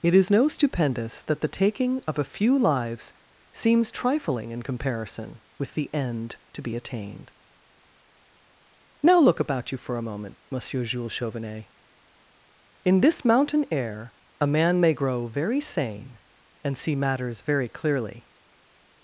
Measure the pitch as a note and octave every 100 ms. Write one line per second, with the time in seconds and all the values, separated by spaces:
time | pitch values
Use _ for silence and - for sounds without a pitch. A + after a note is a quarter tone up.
0 | E3+ F#3 F#3 G3+ D4 - C4+ - D3 A#2+
1 | A#2 - - D3+ D#3 - G3 - B3+ C4
2 | - D3 C3+ - A3 C4+ G3+ C3+ A#2 A#2
3 | - _ _ _ _ - A3+ A#3 A3+ -
4 | B3 D4 - B2 A#2 A#2 A#2+ B2 C#3 A#2
5 | A2 - A2 A#2 _ _ C#3 - C#3+ D3+
6 | C3 A#2 A2+ - _ - B2+ A#2 - A#2
7 | G2+ G2+ G2 _ _ _ _ _ _ _
8 | _ _ _ _ _ _ _ _ _ _
9 | D4+ F4+ C4+ - D3+ C3 - C3+ - A#2+
10 | A2+ G#2 G#2 - _ B2+ - C3 A#2 B2
11 | A#2 - A#2 A2+ A2 G#2+ G#2+ _ _ _
12 | _ _ _ _ _ _ _ _ F3+ F#3+
13 | C4+ - A#3+ A#3+ D4 D4+ C#4 D3 A#2 G#2+
14 | A#2+ _ _ _ C#3+ D3+ E3+ F3+ E3 C#3+
15 | C#3 B2 A#2+ A#2+ F3 C4+ C#4+ - B2 G#2
16 | - - _ _ _ _ C#3+ C3 - C#3
17 | C#3 C3 B2+ A#2 - D3 A#2+ - D#3 C#3
18 | A2 A#2 _ _ _ _ _ _ _ _